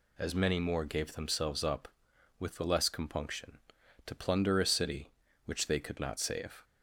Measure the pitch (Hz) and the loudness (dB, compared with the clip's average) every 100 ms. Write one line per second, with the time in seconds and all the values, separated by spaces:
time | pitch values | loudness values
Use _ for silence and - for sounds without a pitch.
0 | _ - 76 87 95 87 87 85 76 78 | _ -6 -2 2 4 4 2 0 0 -2
1 | 76 - 76 - 78 73 80 71 - _ | -2 -6 -4 0 0 0 0 -2 -6 _
2 | _ _ _ _ 90 - 85 85 - - | _ _ _ _ -8 -4 2 4 2 0
3 | 78 - 76 - - - - _ - - | -4 -4 -4 -8 -10 -20 -20 _ -20 -18
4 | - - - 92 98 95 90 - 80 71 | -14 -4 2 4 4 4 4 2 0 -2
5 | - _ _ _ - - - 76 - - | -8 _ _ _ -8 -4 0 0 0 -6
6 | 69 - - - - - _ _ | -6 -4 -4 -4 -6 -14 _ _